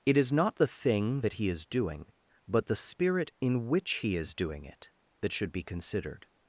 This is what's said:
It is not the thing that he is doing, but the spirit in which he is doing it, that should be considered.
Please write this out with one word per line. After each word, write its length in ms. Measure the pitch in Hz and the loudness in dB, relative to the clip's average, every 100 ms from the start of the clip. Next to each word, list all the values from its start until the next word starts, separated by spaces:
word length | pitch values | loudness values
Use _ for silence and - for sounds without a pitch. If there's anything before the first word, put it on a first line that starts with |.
It 140 | - 139 | 6 4
is 140 | 123 | 4
not 240 | 147 196 | 2 2
the 120 | - 139 | 2 0
thing 540 | - 135 107 104 135 | 2 2 2 2 0
that 140 | 113 | -2
he 160 | - 101 | 0 -2
is 160 | 85 - | -2 -2
doing, 400 | 127 95 73 73 _ _ _ - | -2 -2 -4 -14 _ _ _ 0
but 200 | 113 - | 0 2
the 80 | 107 | -2
spirit 560 | - - 180 185 160 _ | -2 0 0 0 -4 _
in 260 | 131 123 117 | 0 0 0
which 280 | 170 - - | 0 0 -2
he 200 | 113 87 | 0 0
is 180 | 80 | -2
doing 300 | - 85 73 | -2 -4 -4
it, 280 | 71 - - _ _ _ | -12 -18 -20 _ _ _
that 120 | 104 | -4
should 180 | - 98 | -2 -4
be 100 | 92 | -4
considered. 680 | - 87 - 104 76 71 - _ | -6 -6 -2 -4 -4 -12 -20 _